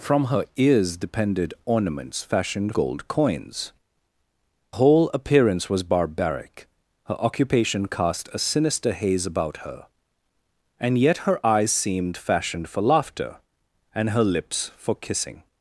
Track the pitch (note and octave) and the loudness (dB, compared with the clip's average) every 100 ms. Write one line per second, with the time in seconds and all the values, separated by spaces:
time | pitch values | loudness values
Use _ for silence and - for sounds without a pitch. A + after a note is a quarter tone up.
0 | - C#3+ C3 B2+ F2+ - C3+ B2 F2+ E2+ | 2 2 2 0 -2 2 4 4 2 -4
1 | F#2+ - G#2 F#2 E2+ - - A2+ F#2+ C#2+ | -6 -2 0 0 -2 -4 -2 0 0 -4
2 | B1+ - - G2+ F#2 G2+ G2+ F#2 C2+ C#2 | -8 -12 -2 -2 -2 -4 -2 -2 -2 -4
3 | - - C#3+ D2+ - - - _ _ _ | -6 0 0 0 -8 -12 -14 _ _ _
4 | _ _ _ _ _ _ _ - C3+ D#3 | _ _ _ _ _ _ _ 4 6 6
5 | E3 C3 - C#3+ A#2 F#2 - G2 F2 F2+ | 4 -2 2 4 6 2 -2 -2 0 0
6 | E2 D#2+ F2 C2+ - - - _ _ _ | 0 -2 -4 -4 -10 -20 -20 _ _ _
7 | - G#2 A2+ - C3 B2+ A2 G#2 G2 - | -8 -2 -2 0 2 2 2 -2 -4 0
8 | E2+ E2+ - - - D3+ D3+ - B2 E2+ | -2 -2 -8 -6 -2 0 0 0 -2 0
9 | G#2 F#2+ F#2 E2+ D#2+ - - B1+ - _ | 0 0 -2 -2 -4 -6 -14 -14 -18 _
10 | _ _ _ _ _ _ _ _ B2 B2 | _ _ _ _ _ _ _ _ 0 4
11 | C3+ F3 - F3+ A2+ G#2+ G#2+ - G#2 F#2 | 4 2 0 0 2 2 2 0 -2 -2
12 | F2+ F2 - F2 - F2 E2 - A2 D#3 | -2 -4 -2 -2 -2 -8 -6 -2 2 2
13 | C3+ - B1+ - _ _ _ _ _ A2 | 0 -8 -10 -10 _ _ _ _ _ -4
14 | A2 A2+ G#2 E2+ - - - _ - G#2 | 0 2 2 0 -4 -10 -10 _ -6 -6
15 | - G2+ - - _ _ | -4 -6 -6 -12 _ _